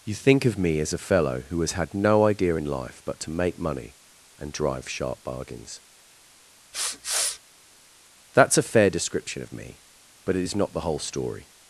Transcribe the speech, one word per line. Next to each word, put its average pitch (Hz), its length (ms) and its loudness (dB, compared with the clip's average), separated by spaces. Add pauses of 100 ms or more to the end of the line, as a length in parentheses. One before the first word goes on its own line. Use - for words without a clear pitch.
You 104 120 -6
think 135 300 6
of 107 120 2
me 82 220 2
as 76 140 -2
a - 140 -8
fellow 69 440 2
who 85 100 -2
has 80 120 0
had 82 200 -4
no 104 320 6
idea 98 320 2
in 78 100 -4
life 67 400 -6
but - 160 -8
to - 100 -10
make 87 280 -2
money 67 380 -6 (420)
and 73 140 -10
drive 65 360 -2
sharp - 360 -8
bargains. 62 560 -12 (2500)
That's - 260 4
a 147 60 2
fair 104 260 4
description - 540 -6
of - 80 -16
me, 57 300 -16 (420)
but 92 120 0
it 92 80 0
is 90 140 -4
not 98 160 0
the 80 160 -4
whole 76 120 -2
story. 57 520 -8 (180)